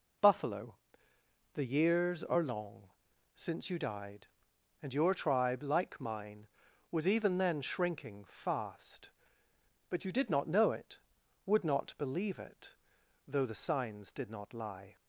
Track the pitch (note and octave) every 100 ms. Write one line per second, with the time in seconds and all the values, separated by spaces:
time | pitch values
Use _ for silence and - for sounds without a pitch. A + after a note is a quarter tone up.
0 | _ _ G#3 F#3+ C3 G2+ A#2 - _ -
1 | _ _ _ _ _ - B2+ C#3 E3 E3+
2 | F3 E3+ - C3 D3 A2 G#2 G#2+ G2 _
3 | _ _ _ - - E3 - F3 C3+ G#2
4 | G2+ G2+ - _ _ _ _ _ C#3+ C3
5 | E3+ F#3 E3 C3 B2+ B2+ C#3 D#3 F#3 -
6 | A#2+ G#2+ G#2 G#2 G#2 _ _ _ _ E3
7 | D#3+ A3 G#3 F3+ F#3 D#3 C3 - F3 D#3+
8 | B2 G2+ G2+ - F3+ C#3 G#2 F#2 - -
9 | - _ _ _ _ _ _ _ _ F3+
10 | F#3+ G#3 B3+ D3 D3 F3+ G3+ A#2 - -
11 | _ _ _ _ - G#3+ D#3+ C#3 - -
12 | C#3 C#3+ G#3 D#3 - - - _ _ _
13 | _ _ - C#3 B2+ A2 - C#3+ A#2+ G#2
14 | G2+ - A2 G#2+ G2+ A#2 A2 F#2+ G2 -